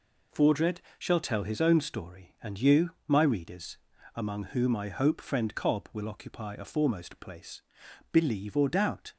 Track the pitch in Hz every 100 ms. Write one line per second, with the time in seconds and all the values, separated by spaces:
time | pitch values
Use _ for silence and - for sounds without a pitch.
0 | _ _ _ - 151 147 165 175 - _
1 | - 175 - 110 95 110 160 165 - 107
2 | 87 90 90 _ 113 101 135 143 170 _
3 | - 147 156 104 82 90 - - _ _
4 | - - 104 104 98 131 123 113 104 95
5 | 143 156 - 131 110 - 175 107 - 107
6 | 107 - - - 107 101 101 151 147 95
7 | 85 - - 85 - - _ _ - -
8 | _ 160 160 104 101 147 139 185 202 95
9 | -